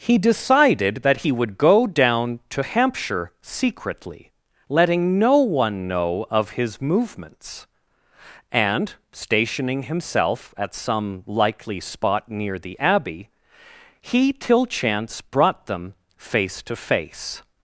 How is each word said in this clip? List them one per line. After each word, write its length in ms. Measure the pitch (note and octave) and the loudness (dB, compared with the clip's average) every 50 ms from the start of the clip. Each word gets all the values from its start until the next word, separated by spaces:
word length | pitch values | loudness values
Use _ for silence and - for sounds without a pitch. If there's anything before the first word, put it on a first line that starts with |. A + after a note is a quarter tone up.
| - | 2
He 140 | - A#3+ | 2 2
decided 840 | G#3+ F3 A#3 A3 - - - C4 C#4+ D4+ C4+ E3 - G2+ G2 G#2+ A#2+ - | 4 4 2 2 2 2 2 4 6 6 4 4 2 0 0 0 2 2
that 180 | C#3 C3+ - - | 2 2 2 2
he 80 | D#3 | -2
would 260 | B2+ A#2 A#2+ A2 G2 | 0 0 0 -2 0
go 280 | - C#3+ D#3+ G3 A3 B3 | 2 4 6 6 6 4
down 540 | G#3+ D#3+ C#3+ C3 B2 A#2 A#2 A#2+ A#2+ A#2+ A#2 _ _ | 2 2 4 4 4 4 2 0 -2 -6 -8 _ _
to 120 | - - C3+ | -6 -4 -4
Hampshire 680 | - - A3+ B3+ C4 B3+ - - - G#2 F2 E2+ - _ _ | 0 2 2 2 2 0 -4 -6 -4 -4 -4 -4 -6 _ _
secretly, 920 | _ - - - - B3 - - - G2 E2+ _ - F2+ D#2 - - _ _ _ _ _ _ _ _ _ | _ -16 -6 -2 -2 -2 -2 -4 -8 -8 -8 _ -10 -14 -14 -14 -20 _ _ _ _ _ _ _ _ _
letting 500 | C#3 D#3+ F3 F3 F3 F3 F3 F3+ F#3 G3 | 2 2 4 4 2 0 2 2 2 2
no 200 | G#3+ B3 C#4 D4 | 4 4 4 4
one 500 | C#4 A3+ E3 C3+ A#2 A2 G#2 F#2+ F#2 F#2 | 4 2 2 0 0 0 -2 -4 -4 -2
know 360 | F#2 F2+ F2 F2 F2 F#2+ A2 - | -2 0 0 0 -2 -4 -4 0
of 220 | A2+ A2 G#2+ G#2 | 0 0 0 0
his 280 | - - B2 A2+ G#2+ - | -4 -4 -4 -4 -4 -6
movements; 880 | C3 C#3+ E3+ A3+ B3 G#3+ - - E2+ D2+ - _ - - - - - _ _ _ _ _ _ _ _ _ _ _ - - - - _ _ | -4 0 0 0 -2 -4 -8 -16 -16 -16 -18 _ -20 -18 -18 -18 -20 _ _ _ _ _ _ _ _ _ _ _ -20 -20 -20 -20 _ _
and, 440 | - A#2+ G#2+ G2+ G#2 B2+ G#3+ G3 - _ _ _ | 0 2 2 4 2 0 -2 -4 -8 _ _ _
stationing 720 | - - - _ A2+ G#2+ A#2 A2+ - - C3 B2+ C3 C#3 B2+ | -20 -20 -4 _ 0 0 0 0 -4 -6 -4 -4 -4 -6 -6
himself 680 | - D#3 F3 - - - G#2+ E2+ E2+ A2 - - - - | -6 -6 -8 -8 -2 0 0 0 0 -2 -4 -8 -18 -8
at 180 | - G2+ F#2+ - | -8 -8 -8 -8
some 500 | - - - A2+ G#2+ G#2 G2+ G2 F#2 F#2 | -10 -4 -4 -2 -2 -2 -4 -8 -10 -10
likely 560 | - G#2 A2 G#2+ G#2+ A2 - - A2+ G2+ F2+ | -6 0 0 0 0 0 -4 -10 -8 -8 -8
spot 480 | - - - - - G2+ G2 G#2 _ - | -8 -12 -8 -2 0 0 0 -2 _ -6
near 280 | A2 G#2 G#2+ G2+ F#2+ | -8 -6 -6 -6 -6
the 220 | F#2 - F2+ F#2 - | -6 -8 -12 -8 -2
Abbey, 500 | C#3 E3 G3+ G3+ C3+ F#2+ D#2 E2+ G2+ _ _ _ _ _ _ - - - - - - - _ _ | 0 2 2 2 -2 -6 -12 -12 -16 _ _ _ _ _ _ -20 -20 -20 -20 -20 -20 -20 _ _
he 320 | _ - - B3 C4 C4+ | _ 0 2 2 2 2
till 340 | C#4 - - - A#3+ A#3+ B3+ | 0 -4 2 2 4 4 4
chance 540 | A#3+ - - - A2+ G#2 G#2 A2 A2+ - - | 0 -4 -2 -2 0 0 -2 -4 -8 -12 -16
brought 460 | - _ - C3+ D#3 F#3 - _ _ | -16 _ 2 4 4 4 2 _ _
them 300 | - G2+ F2 F2 F#2 - _ _ _ _ | -8 -8 -6 -8 -12 -14 _ _ _ _
face 460 | _ - - - A2 G2 F#2+ - - | _ -10 -2 0 0 0 0 -6 -12
to 160 | - - A#2 | -10 -10 -10
face. 680 | - - - B2 F#2+ D#2 D2+ - - - - - - - _ _ _ | -10 -2 -2 0 0 0 -8 -14 -16 -14 -14 -14 -14 -18 _ _ _